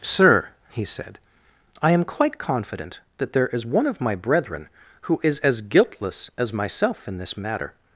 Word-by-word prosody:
"Sir," - - +6 0.2
he - - -5
said, - - -3 0.6
"I 155 - +5
am 175 0 +5
quite 295 - 0
confident - - -5 0.2
that - - -5
there 130 -1 +3
is 120 -1 -4
one 120 - +2
of 270 - -3
my 115 -4 0
brethren 115 - -1 0.3
who 165 - -1
is 150 -2 +2
as 135 -6 +2
guiltless 105 - +1
as 120 -2 -2
myself 100 -2 -2
in 95 - -7
this 90 +3 -6
matter." 105 +1 -6
120 Hz, 175 wpm, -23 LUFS, 105-155 Hz, 0.6 s, Sir